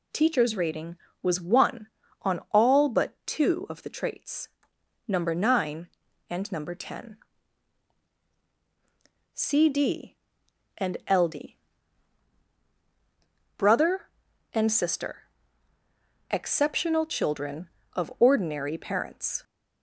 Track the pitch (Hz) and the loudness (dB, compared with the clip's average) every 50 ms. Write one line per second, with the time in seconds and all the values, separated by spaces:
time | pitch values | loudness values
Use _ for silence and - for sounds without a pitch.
0 | _ _ - - 302 330 320 269 233 233 220 208 175 165 151 160 160 170 170 _ | _ _ -2 0 0 2 4 2 2 2 2 -2 -2 -2 -2 -6 -10 -10 -12 _
1 | _ _ _ _ - 185 175 180 170 170 208 262 226 - - - 214 _ _ _ | _ _ _ _ -2 -2 0 0 0 2 4 4 4 4 0 -8 -18 _ _ _
2 | _ _ _ _ - 196 180 165 - _ - 202 226 254 269 285 294 277 220 - | _ _ _ _ -4 -2 -2 -2 -4 _ 4 4 6 6 6 4 4 4 2 0
3 | 139 - _ _ _ - - - 302 226 160 - - - 160 - - - - - | 0 0 _ _ _ -10 -2 0 2 2 2 -2 -4 -8 -10 -10 -10 -12 -8 -6
4 | - 160 - - _ - - - - _ _ _ _ _ _ _ _ _ _ _ | -6 -6 -6 -8 _ -14 -14 -14 -14 _ _ _ _ _ _ _ _ _ _ _
5 | _ - 190 180 170 170 165 170 196 233 262 214 156 151 151 160 175 - _ _ | _ -2 -2 0 0 0 0 0 2 2 2 0 0 -4 -8 -10 -12 -16 _ _
6 | _ _ _ _ _ _ 175 185 196 - 190 156 151 175 175 _ - - - - | _ _ _ _ _ _ -6 -6 -6 -6 -6 -6 -6 -8 -8 _ -10 -12 -12 -12
7 | - - - _ _ _ _ _ _ _ _ _ _ _ _ _ _ _ _ _ | -12 -16 -18 _ _ _ _ _ _ _ _ _ _ _ _ _ _ _ _ _
8 | _ _ _ _ _ _ _ _ _ _ _ _ _ _ _ _ _ _ _ _ | _ _ _ _ _ _ _ _ _ _ _ _ _ _ _ _ _ _ _ _
9 | _ _ _ _ _ _ _ - - - - 294 311 311 262 285 285 233 165 - | _ _ _ _ _ _ _ -10 -4 0 2 4 4 4 4 2 0 0 0 -4
10 | - - _ _ _ _ _ _ _ _ _ _ _ _ _ - 196 185 180 - | -8 -18 _ _ _ _ _ _ _ _ _ _ _ _ _ -4 -4 -4 -4 -6
11 | _ - 196 185 175 165 160 - - - _ _ _ _ _ _ _ _ _ _ | _ 2 4 4 4 2 -2 -10 -14 -16 _ _ _ _ _ _ _ _ _ _
12 | _ _ _ _ _ _ _ _ _ _ _ _ _ _ _ _ _ _ _ _ | _ _ _ _ _ _ _ _ _ _ _ _ _ _ _ _ _ _ _ _
13 | _ _ _ _ _ _ _ _ _ _ _ - 196 202 220 233 311 349 370 381 | _ _ _ _ _ _ _ _ _ _ _ 2 4 4 6 6 4 2 0 -4
14 | - _ _ _ _ _ _ _ _ _ - 220 220 220 214 - - 165 - - | -8 _ _ _ _ _ _ _ _ _ -2 0 0 2 0 0 -2 -2 -4 -6
15 | - - - - _ _ _ _ _ _ _ _ _ _ _ _ _ _ _ _ | -8 -10 -10 -14 _ _ _ _ _ _ _ _ _ _ _ _ _ _ _ _
16 | _ _ _ _ _ _ - - - - - - 294 302 294 - - 339 320 320 | _ _ _ _ _ _ -4 -4 -4 -6 -2 0 0 0 0 -4 -2 0 0 0
17 | 320 311 - - 202 151 151 143 143 143 143 160 180 - _ _ _ _ _ - | -2 -4 -4 -2 0 -2 0 -2 -6 -8 -8 -10 -12 -14 _ _ _ _ _ -6
18 | 170 - - _ 233 254 277 247 190 160 151 147 139 143 160 160 - - 208 190 | -6 -6 2 _ 6 6 6 4 0 -4 -4 -4 -4 -6 -6 -8 -6 -6 -4 -4
19 | - - - _ - - - - - _ _ _ _ _ _ _ | -4 -6 -10 _ -10 -8 -8 -10 -12 _ _ _ _ _ _ _